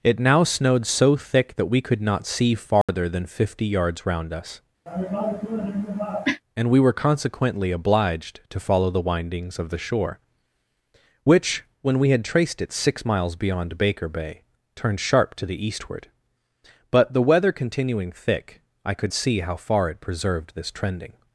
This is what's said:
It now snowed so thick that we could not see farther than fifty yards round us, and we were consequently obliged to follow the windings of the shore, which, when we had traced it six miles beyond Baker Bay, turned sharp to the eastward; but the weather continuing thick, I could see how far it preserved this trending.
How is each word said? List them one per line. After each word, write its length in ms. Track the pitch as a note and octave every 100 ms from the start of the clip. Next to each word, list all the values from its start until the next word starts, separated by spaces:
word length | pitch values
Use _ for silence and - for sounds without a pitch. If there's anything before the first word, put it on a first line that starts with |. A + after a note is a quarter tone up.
It 160 | A#2+ A2+
now 240 | B2+ D3+
snowed 440 | E3+ - C3 B2+ A2+
so 280 | - C#3
thick 400 | C#3+ - C3 -
that 120 | - F2+
we 120 | B2+
could 220 | - A2+
not 240 | G#2+ G2+
see 300 | - - A#2+
farther 520 | A2+ - G#2 - F2+ F2
than 200 | F2+ F#2
fifty 400 | - G#2+ - G#2+
yards 360 | G2 F2 E2+
round 300 | - E2 E2
us, 280 | F2 - - _ _ - F3+ F#3 G3+ G#3+ G3+ G#3+ A3 G3 G3 G3+ G3+ G#3 - - - _ -
and 140 | A#2
we 100 | C3
were 240 | C3 -
consequently 680 | D3 D3 B2 - B2+ G2 F#2
obliged 680 | F2 F2 G#2+ G2 E2 - - _
to 120 | G2
follow 300 | - F#2+ F#2
the 140 | F#2
windings 540 | F2+ E2+ E2+ F2 F2 -
of 100 | E2
the 80 | E2+
shore, 420 | - A#2 F2+ - _ _ _ _ _ _ _ _ _ _
which, 400 | C3+ F3 - - - _
when 160 | C#3 C3
we 100 | C#3
had 160 | C3
traced 380 | G#2+ E3+ E3+ -
it 100 | F#2
six 320 | - C#3+ -
miles 320 | A#2 G2+ F2 E2
beyond 420 | G2+ F2+ E2+ E2+
Baker 300 | G2+ G2+ E2+
Bay, 360 | E2 D#2 D#2 _ _ _ -
turned 240 | A2+ G2+
sharp 340 | - C3+ -
to 120 | - F#2
the 160 | F#2
eastward; 460 | G#2+ - - - - _ _ _ _ _ _ _ _
but 220 | B2 -
the 80 | C3
weather 320 | B2 E3 F#3+
continuing 600 | - B2 - C3 A2+ F2
thick, 500 | - - G2 - - _ _ -
I 80 |
could 180 | G2+ G#2
see 260 | - C#3 G#2+
how 180 | E2+ E2+
far 320 | - G#2+ F2
it 120 | D2+
preserved 560 | - E2+ G2 E2+ D#2 -
this 160 | -
trending. 420 | - G2+ F#2 - - _